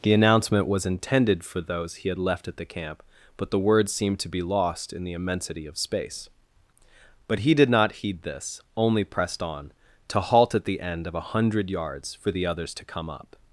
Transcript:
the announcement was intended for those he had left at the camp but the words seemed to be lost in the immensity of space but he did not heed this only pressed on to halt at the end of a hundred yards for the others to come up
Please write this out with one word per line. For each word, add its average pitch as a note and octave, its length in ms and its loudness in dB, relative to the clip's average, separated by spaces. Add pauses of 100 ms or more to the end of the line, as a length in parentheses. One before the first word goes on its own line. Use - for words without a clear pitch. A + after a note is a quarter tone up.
the G#2+ 100 6
announcement A2 540 6
was G2 180 -2
intended F#2+ 580 2
for - 180 -8
those E2+ 340 -6
he - 140 -4
had F2+ 100 -4
left F2+ 300 -2
at F2 100 -12
the E2 80 -10
camp D#2 380 -12 (320)
but - 140 -6
the G2+ 100 2
words G#2+ 320 4
seemed G2+ 280 0
to F2+ 100 -8
be F2+ 120 -4
lost F2 520 -2
in F2+ 100 -8
the F2 100 -6
immensity F2 520 -6
of D#2 120 -12
space - 520 -6 (1000)
but A2 120 0
he C#3+ 140 4
did C#3+ 160 6
not A2 240 4
heed G2 300 -6
this - 380 -10 (140)
only A2+ 280 2
pressed - 380 -4
on D2+ 300 -8 (360)
to G2+ 120 0
halt A#2 340 4
at G#2 100 0
the G2 160 -4
end E2+ 260 -6
of E2 80 -8
a E2 60 -2
hundred G#2+ 480 0
yards D#2+ 460 -6
for - 160 -2
the F2+ 160 -2
others E2+ 280 -4
to - 100 -14
come D#2+ 260 -8
up - 260 -16 (160)